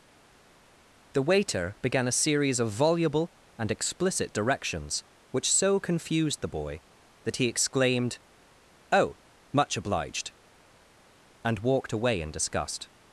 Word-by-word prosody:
The 135 0 +2
waiter 120 - +2
began 130 -1 +1
a 125 - +3
series 145 -4 +3
of 115 -1 +1
voluble 160 - +2 0.3
and 115 -1 -3
explicit 180 - -1
directions 105 - -1 0.3
which 130 - +1
so 195 0 +6
confused 160 -5 -1
the - - -5
boy 75 -1 -8 0.4
that - - -3
he 130 - +3
exclaimed: 125 0 +2 0.7
"Oh, - - +4 0.3
much - - +2
obliged!" - - -3 1.1
and 115 -3 -1
walked 130 +1 0
away 115 -3 +1
in 75 0 -8
disgust. - - -3
130 Hz, 120 wpm, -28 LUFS, 110-155 Hz, 1.1 s, so